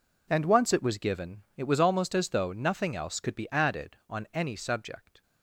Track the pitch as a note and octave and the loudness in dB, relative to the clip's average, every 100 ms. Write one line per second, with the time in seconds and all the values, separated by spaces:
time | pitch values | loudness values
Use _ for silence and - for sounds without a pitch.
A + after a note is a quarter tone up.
0 | _ _ _ D#3+ D#3 A3 A#3+ F3 B2 G#2 | _ _ _ 0 6 4 6 2 2 0
1 | G#2+ F#2 F2 G#2 _ - C3 C#3+ F3 F#3 | -2 -2 -6 -12 _ -8 0 4 4 4
2 | F3+ F#3+ F3 G#2 F2+ G2+ D3 G3 F#3 G2 | 0 -2 0 0 0 -2 -2 -2 -4 -4
3 | D#2 - - A2 A2 C#3+ D3+ E2+ - _ | -6 -4 -6 -6 -4 0 0 -2 -12 _
4 | _ G#2+ G#2+ D#3+ E3 G#2 - A#2 - - | _ -10 -6 -4 -4 -6 -4 -4 -6 -16
5 | _ _ _ _ | _ _ _ _